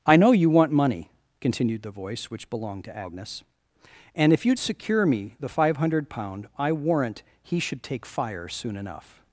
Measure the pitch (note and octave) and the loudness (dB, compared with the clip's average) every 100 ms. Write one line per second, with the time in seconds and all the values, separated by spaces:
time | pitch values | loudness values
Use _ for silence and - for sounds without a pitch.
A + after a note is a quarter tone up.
0 | - D#3+ G#3+ A3+ E3 D#3+ D#3+ D3 C#3 F2+ | 6 8 8 6 6 6 4 2 2 -2
1 | D#2+ _ _ _ B2+ - A#2+ A2 A2 G2 | -8 _ _ _ -2 0 -2 -2 -8 -10
2 | F#2+ A#2 - A2 - A#2 A2 G2 G2+ G#2+ | -10 -10 -10 -14 -10 -8 -8 -10 -12 -12
3 | F#2 F2+ G#2 - _ _ _ _ _ - | -12 -12 -14 -16 _ _ _ _ _ -20
4 | _ - D3+ D#3+ A#3+ B3+ - - - A3 | _ 2 4 6 4 0 -2 -6 -2 2
5 | F#3+ A2+ G#2 - C#3 - D#3 D3 E3 D#3 | 2 2 -2 -10 -8 0 0 2 0 0
6 | C#3+ - G2+ G2 G#2 - C#3+ D#3+ D3 D#3+ | -4 -8 -8 -8 -12 -4 -2 -2 0 0
7 | A#2+ G#2 _ _ - E3+ - C3+ - C3 | -2 -6 _ _ -6 -4 -4 -10 -8 -10
8 | - - A#2 F#2 F2 - A#2+ G2+ G2 D#2+ | -8 -8 -6 -8 -10 -10 -8 -8 -10 -12
9 | - _ _ | -18 _ _